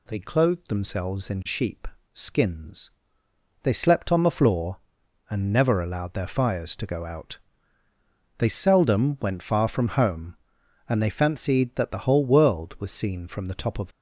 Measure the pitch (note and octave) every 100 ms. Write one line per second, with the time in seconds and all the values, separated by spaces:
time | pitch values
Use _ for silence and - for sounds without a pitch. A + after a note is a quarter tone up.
0 | - G#2+ - D#3 E3+ F3 - G#2 G2 G2+
1 | F2+ G2 - G2 - - A2+ - - -
2 | _ - - - G#2+ D#2+ D#2 - - _
3 | _ _ _ _ _ _ C3+ A#2+ E3 E3+
4 | - E3+ E3+ - B2+ F2 E2+ G2 _ _
5 | _ _ _ G#2 G2 A2+ C3 G2 F2 F2+
6 | F2+ - F2+ - B2 F#2 E2 - G2+ E2+
7 | E2 E2 - - _ _ _ _ _ _
8 | _ _ _ - A2+ - G3 F#3+ D3+ G2+
9 | C#3 C#3+ G2+ F#2 - G#2+ A2+ - A#2+ -
10 | A2+ E2 E2 - _ _ _ _ - A2+
11 | G#2+ - D3+ D3+ - C3 B2+ - A#2+ F#2+
12 | - C#3+ C3 C#3+ D3+ E2 E2 - G2+ -
13 | G#2+ F#2 E2+ - F#2 - A#2+ - F#2+ -